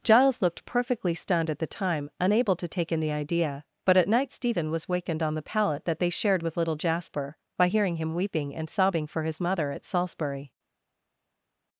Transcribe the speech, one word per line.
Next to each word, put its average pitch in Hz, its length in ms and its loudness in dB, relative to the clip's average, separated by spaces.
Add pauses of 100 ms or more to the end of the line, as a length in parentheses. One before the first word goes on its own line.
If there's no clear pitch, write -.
Giles 254 380 6
looked - 240 0
perfectly 240 480 -2
stunned 165 360 0
at 151 100 -4
the 160 80 -2
time, 160 420 -4 (100)
unable 208 360 2
to 175 120 -6
take 165 240 -4
in 160 100 0
the 156 100 0
idea, 151 540 -2 (200)
but 185 120 6
at 180 120 4
night 247 220 2
Stephen 180 400 -2
was 160 180 -4
wakened 175 320 -2
on 156 140 0
the 156 80 -4
pallet 190 420 -2
that 165 140 -2
they 175 100 0
shared 190 320 0
with 165 160 -4
little 165 200 0
Jasper, 156 600 -4 (220)
by 180 100 4
hearing 185 300 0
him 160 180 -2
weeping 160 400 -2
and 156 160 -6
sobbing 175 380 0
for 160 160 -4
his 160 160 -4
mother 170 320 -2
at - 120 -8
Salisbury. 147 680 -4 (1300)